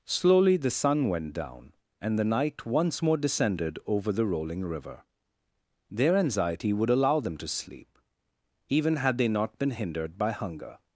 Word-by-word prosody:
Slowly 185 Hz, +1 st, +5 dB
the 130 Hz, -6 st, -1 dB
sun 145 Hz, +2 st, +2 dB
went 80 Hz, -4 st, -4 dB
down 65 Hz, -7 st, -10 dB, 0.3 s
and 110 Hz, +1 st, -1 dB
the 110 Hz, -, +2 dB
night 125 Hz, +8 st, -1 dB
once 155 Hz, +6 st, 0 dB
more 160 Hz, -1 st, +3 dB
descended 100 Hz, -, -1 dB
over 105 Hz, 0 st, -1 dB
the 115 Hz, +3 st, 0 dB
rolling 85 Hz, -1 st, -3 dB
river. 80 Hz, -5 st, -8 dB, 0.9 s
Their 145 Hz, -, +3 dB
anxiety 105 Hz, -, 0 dB
would 110 Hz, +3 st, 0 dB
allow 135 Hz, +5 st, +4 dB
them 80 Hz, -, -5 dB
to -, -, -10 dB
sleep, -, -, -7 dB, 0.7 s
even 155 Hz, +3 st, +2 dB
had 130 Hz, -3 st, +1 dB
they 125 Hz, -2 st, +3 dB
not 110 Hz, 0 st, -2 dB
been 140 Hz, 0 st, 0 dB
hindered 85 Hz, -7 st, -6 dB
by 105 Hz, +1 st, 0 dB
hunger. 95 Hz, -7 st, -9 dB
110 Hz, 165 wpm, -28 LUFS, 85-140 Hz, 0.9 s, Slowly